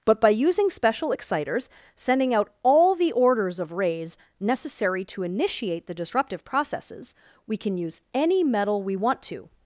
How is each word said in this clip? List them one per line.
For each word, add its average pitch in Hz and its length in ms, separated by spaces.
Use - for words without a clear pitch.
But 214 160
by 220 100
using 339 420
special 233 400
exciters, 180 580
sending 262 380
out 208 160
all 330 320
the 339 160
orders 226 480
of 165 120
rays 170 460
necessary 196 680
to - 180
initiate 185 600
the - 80
disruptive 175 500
processes, - 720
we 220 100
can 196 220
use 170 240
any 339 300
metal 208 380
we 196 140
want 220 280
to. 123 260